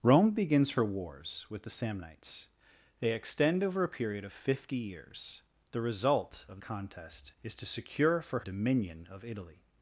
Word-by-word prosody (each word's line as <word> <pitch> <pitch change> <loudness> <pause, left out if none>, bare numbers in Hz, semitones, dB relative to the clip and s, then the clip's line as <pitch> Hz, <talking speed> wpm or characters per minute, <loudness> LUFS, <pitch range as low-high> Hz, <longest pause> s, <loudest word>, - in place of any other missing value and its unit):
Rome 150 - +10
begins 150 -10 +5
her 120 - +4
wars 90 -5 -5
with 105 -1 -8
the - - -11
Samnites: 95 - -6 0.5
they 115 - +3
extend 150 - +3
over 190 -1 +2
a 175 - +3
period 105 -7 -4
of 100 - -11
fifty 135 +2 -2
years. 100 -8 -9 0.3
The 115 - -2
result 115 -4 +1
of 95 +1 -15
contest 90 -8 -10
is - - -5
to - - -7
secure 160 +3 +2
for 130 -7 -3
dominion 95 -5 -1
of 95 +1 -15
Italy. 100 -9 -11
110 Hz, 160 wpm, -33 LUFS, 95-135 Hz, 0.5 s, Rome